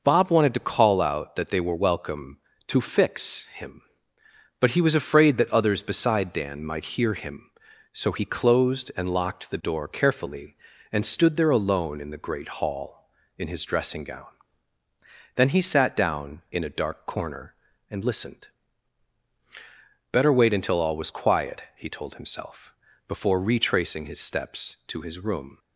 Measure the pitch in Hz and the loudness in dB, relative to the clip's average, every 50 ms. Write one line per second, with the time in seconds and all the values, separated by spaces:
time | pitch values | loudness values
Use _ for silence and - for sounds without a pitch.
0 | _ 139 151 175 190 - 170 160 151 139 113 - - - - - 113 107 101 92 | _ 4 4 4 4 4 4 4 4 4 2 0 -4 -2 4 4 6 6 6 4
1 | 85 76 73 76 76 - _ 90 85 _ 104 92 87 87 85 85 98 92 87 85 | 2 2 0 -2 -6 -6 _ -6 -4 _ -2 -2 0 -2 0 2 2 2 2 0
2 | - - 78 73 69 65 73 _ _ _ _ _ _ - - 131 - - - - | -4 -8 -8 -8 -10 -14 -16 _ _ _ _ _ _ 0 0 0 0 2 2 2
3 | 180 - - - - - - - - - - - - - - - _ _ _ _ | 2 2 2 -2 0 0 0 -4 -8 -12 -14 -14 -14 -14 -16 -20 _ _ _ _
4 | _ _ _ _ _ _ _ - _ _ _ _ - 123 117 175 165 160 151 156 | _ _ _ _ _ _ _ -20 _ _ _ _ 0 2 2 2 2 4 2 0
5 | - - - 151 156 151 127 104 117 - - 113 107 107 101 90 - - 101 - | 0 4 6 6 6 6 6 4 0 4 2 2 4 4 0 0 -2 -2 -2 0
6 | - 123 110 104 98 90 - 82 73 71 71 71 78 78 78 80 - - - - | 2 2 2 0 -2 -2 -4 -6 -6 -6 -8 -8 -8 -6 -6 -6 -8 -6 -2 0
7 | 120 110 101 - - 73 71 71 - _ _ _ _ - - _ _ _ _ - | 0 0 0 -4 -8 -12 -12 -12 -18 _ _ _ _ -20 -20 _ _ _ _ -4
8 | - 104 90 - 104 - - - - 120 120 127 127 127 131 131 - - - - | -2 -2 -2 -2 -6 -6 -4 0 4 4 4 6 4 2 0 -4 -8 -8 -6 -4
9 | 92 90 90 90 90 90 - _ - - - 82 - 87 80 78 71 - - - | -4 -2 -2 -2 -2 -4 -6 _ -12 -10 -10 -6 -4 -4 -4 -4 -6 -8 -4 0
10 | - 139 - - - 71 73 71 73 78 _ _ - - _ _ - _ - 107 | 0 0 0 0 -10 -10 -10 -12 -14 -16 _ _ -20 -20 _ _ -14 _ -2 0
11 | 101 - - - 165 165 151 165 160 156 139 110 101 98 98 90 85 78 73 73 | 0 0 2 4 2 2 4 2 2 2 2 2 2 2 0 0 0 -4 -6 -8
12 | 73 73 76 76 - - 78 71 71 - - - - 76 71 69 71 - - _ | -10 -10 -12 -10 -6 -6 -6 -6 -6 -12 -8 -4 -4 -4 -4 -6 -10 -12 -14 _
13 | _ _ _ _ _ _ _ - 92 80 85 80 - - - 82 - - - 78 | _ _ _ _ _ _ _ -10 -8 -8 -6 -6 -4 -2 -2 -2 -2 -2 -4 -6
14 | 76 - 69 65 - - _ _ _ _ _ _ _ _ _ _ _ _ _ _ | -8 -10 -12 -14 -16 -20 _ _ _ _ _ _ _ _ _ _ _ _ _ _
15 | _ - - - - _ _ - 127 135 143 185 175 - - 143 131 117 - - | _ -20 -20 -20 -20 _ _ 2 2 4 4 2 0 4 4 2 2 2 2 0
16 | 98 82 78 73 71 71 78 85 _ _ - 87 82 76 - - 80 78 76 _ | 0 0 0 -4 -8 -10 -12 -16 _ _ -6 -6 -6 -4 -4 -4 -4 -4 -4 _
17 | _ - - 104 85 78 69 65 65 - _ _ _ _ _ _ _ _ 110 98 | _ -8 -6 -6 -6 -6 -8 -10 -14 -18 _ _ _ _ _ _ _ _ -8 -4
18 | 101 123 113 - - - - _ - - _ _ _ _ _ _ _ _ _ _ | -4 -2 -2 -2 -6 -6 -10 _ -20 -20 _ _ _ _ _ _ _ _ _ _
19 | _ _ _ _ _ _ _ _ _ _ - - - - - - _ _ _ _ | _ _ _ _ _ _ _ _ _ _ -20 -20 -20 -20 -20 -20 _ _ _ _
20 | _ _ - 120 135 151 135 123 117 113 104 98 - - 92 87 82 80 80 78 | _ _ 0 2 4 6 6 6 6 6 4 2 0 0 0 0 0 0 -2 -2
21 | 80 - - - - 110 95 82 73 64 - - - _ _ _ - 80 - - | -4 -4 -4 0 2 2 2 2 0 -4 -8 -14 -16 _ _ _ -12 -12 -10 -10
22 | 76 71 - - 76 - - - - - - - - - _ _ _ _ _ _ | -12 -12 -12 -12 -10 -10 -10 -10 -10 -16 -18 -20 -20 -20 _ _ _ _ _ _
23 | _ - 101 - - 104 95 92 92 104 123 113 - - - 92 85 - - 80 | _ -10 -10 -2 0 0 0 2 2 0 0 0 0 0 0 0 0 0 -2 -2
24 | 78 73 - - - - - 78 67 - - - - - - _ _ - - 82 | -6 -6 -4 -2 -2 -2 -2 -4 -6 -4 -8 -8 -8 -8 -12 _ _ -10 -10 -8
25 | 76 85 80 90 92 107 98 73 67 67 67 _ _ _ _ | -8 -8 -12 -8 -4 -4 -4 -4 -6 -12 -18 _ _ _ _